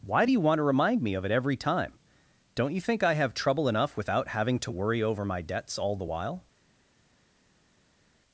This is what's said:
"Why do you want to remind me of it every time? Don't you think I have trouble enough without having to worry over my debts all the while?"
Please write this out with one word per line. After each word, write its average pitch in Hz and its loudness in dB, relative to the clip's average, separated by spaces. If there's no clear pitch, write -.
"Why 113 2
do 254 2
you 254 4
want 156 4
to 151 2
remind 151 2
me 104 0
of 92 -2
it 101 0
every 127 2
time? 147 -4
Don't 139 0
you 190 -2
think 220 0
I 170 4
have 143 0
trouble 143 0
enough 117 0
without 107 -2
having 113 0
to - -6
worry 107 0
over 104 0
my 92 -4
debts - -6
all 101 -2
the 92 -6
while?" 92 -6